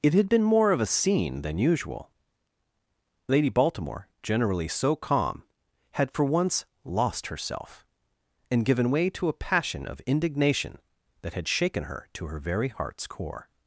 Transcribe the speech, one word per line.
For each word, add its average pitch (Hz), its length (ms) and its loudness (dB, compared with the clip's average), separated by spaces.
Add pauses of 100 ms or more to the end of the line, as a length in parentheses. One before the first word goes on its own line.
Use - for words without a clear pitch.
It 147 120 4
had 196 120 4
been 226 140 4
more 220 300 4
of 143 100 2
a 107 60 2
scene 110 560 0
than 78 160 -2
usual. 117 500 0 (1200)
Lady 143 220 4
Baltimore, 107 580 0 (140)
generally 101 460 0
so 143 280 0
calm, 92 480 -2 (480)
had 139 200 -2
for 151 120 0
once 170 400 0 (220)
lost 104 420 -2
herself, - 560 -10 (680)
and 120 140 2
given 123 280 4
way 170 180 2
to 180 180 -4
a 156 60 -2
passion - 520 -4
of - 160 -10
indignation 143 760 0 (420)
that 82 140 -8
had 85 160 -4
shaken 175 340 -2
her 67 300 -10
to 80 140 -8
her 76 120 -8
very 92 300 -2
heart's - 380 -8
core. - 420 -10 (200)